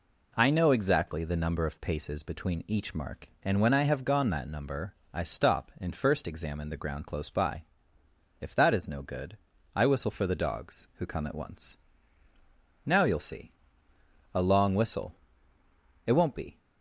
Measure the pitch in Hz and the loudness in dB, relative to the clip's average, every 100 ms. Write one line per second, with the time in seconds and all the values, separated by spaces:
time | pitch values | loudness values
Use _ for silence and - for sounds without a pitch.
0 | _ _ _ - 123 156 165 123 95 82 | _ _ _ 2 4 6 4 4 4 2
1 | 80 78 82 85 82 85 80 - - 78 | 2 -4 -2 0 0 0 -2 -4 -4 -4
2 | - 76 - 78 95 85 - 107 - 80 | -4 -8 -8 -6 -4 -4 -2 -4 -4 -8
3 | 71 - - _ 98 98 113 135 143 143 | -8 -10 -18 _ -2 2 4 4 2 0
4 | 131 139 131 78 64 76 71 71 95 _ | 0 0 0 -2 -4 -8 -6 -6 -6 _
5 | _ 78 87 - 135 71 - - 90 - | _ -6 -2 2 2 2 -4 -8 -8 0
6 | 135 143 - 82 78 73 76 76 76 71 | 0 2 -2 -6 -6 -6 -6 -6 -6 -6
7 | - 76 - - 92 - - _ _ _ | -6 -8 -4 -2 -2 -4 -16 _ _ _
8 | _ _ _ _ 73 - 156 107 80 71 | _ _ _ _ -6 2 4 2 -2 -8
9 | 67 64 76 107 _ _ _ - 127 131 | -8 -10 -10 -14 _ _ _ 0 2 2
10 | 110 - 92 87 82 53 - - - _ | 0 -2 -2 0 -2 -4 -8 -14 -14 _
11 | 87 80 76 76 - - - - _ _ | -6 -4 -6 -6 -10 -8 -10 -10 _ _
12 | _ _ _ _ _ _ _ _ - 185 | _ _ _ _ _ _ _ _ 0 4
13 | 156 78 - - - _ _ _ _ _ | 4 2 -2 -6 -14 _ _ _ _ _
14 | _ _ _ 92 92 98 98 95 113 - | _ _ _ 0 4 6 6 2 0 -2
15 | - - _ _ _ _ _ _ _ _ | -6 -14 _ _ _ _ _ _ _ _
16 | - 135 165 - - - _ _ | 2 4 2 -2 -12 -14 _ _